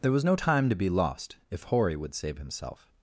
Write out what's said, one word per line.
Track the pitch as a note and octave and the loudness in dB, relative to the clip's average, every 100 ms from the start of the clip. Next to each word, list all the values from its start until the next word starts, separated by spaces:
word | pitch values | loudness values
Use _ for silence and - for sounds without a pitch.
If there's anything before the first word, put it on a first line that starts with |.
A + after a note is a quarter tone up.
There | C3 | 4
was | C#3 | 2
no | D#3+ | 2
time | F#3 - C#3+ C3+ | 2 2 2 2
to | F#2 | 2
be | F#2+ | 2
lost | F2+ D#2+ - - - _ | 2 2 -2 -14 -18 _
if | - | -12
Hori | - B2 G2 D2+ | -2 0 2 0
would | D2 | -6
save | - D#2 C#2+ | -6 -6 -6
himself. | C2+ - B1 B1 _ _ | -10 -10 -10 -12 _ _